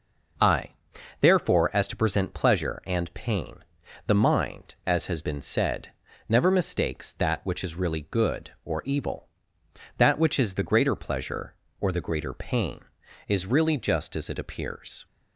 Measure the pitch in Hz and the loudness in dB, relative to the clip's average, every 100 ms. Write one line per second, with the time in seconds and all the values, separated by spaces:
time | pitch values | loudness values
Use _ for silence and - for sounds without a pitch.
0 | _ _ _ _ 104 78 - _ _ - | _ _ _ _ 2 2 -2 _ _ -20
1 | - - 151 185 - 90 82 101 95 - | -20 2 4 4 4 2 4 0 -2 0
2 | 110 104 95 - 127 98 73 53 - 90 | 0 0 -2 0 2 2 -2 -6 -4 -2
3 | 85 - - 101 57 - _ _ - - | -2 -6 -4 -4 -4 -14 _ _ -20 -12
4 | - 101 127 135 62 50 - - - 87 | 2 4 4 2 0 -6 -18 -8 0 0
5 | - 82 78 73 - - 87 55 - _ | 0 -2 -2 -2 0 0 0 -2 -8 _
6 | _ - - 113 170 190 165 - 71 65 | _ -20 0 2 4 2 2 0 -2 -2
7 | - - 82 80 95 87 87 85 87 80 | -6 -2 -2 0 -2 -4 -4 -2 -2 -2
8 | 73 113 101 60 - - - 80 - 143 | -2 0 0 -2 -10 -18 -6 -6 -2 -2
9 | 69 - _ _ _ _ _ - - - | -2 -8 _ _ _ _ _ -20 -20 2
10 | 123 - 160 - 113 95 92 113 143 95 | 2 4 0 2 0 -2 2 2 2 -2
11 | - 67 - 52 58 _ _ _ 101 87 | -4 -4 -4 -8 -8 _ _ _ -2 -2
12 | - 80 71 - - 123 85 50 - _ | -2 -4 -4 -8 -4 -2 -2 -6 -20 _
13 | _ - - 101 90 135 160 151 - 82 | _ -20 -2 -2 2 2 2 0 0 0
14 | - 80 - 71 - - 69 50 - - | 0 -4 -2 -4 -6 -6 -6 -6 -6 -6
15 | - _ _ | -6 _ _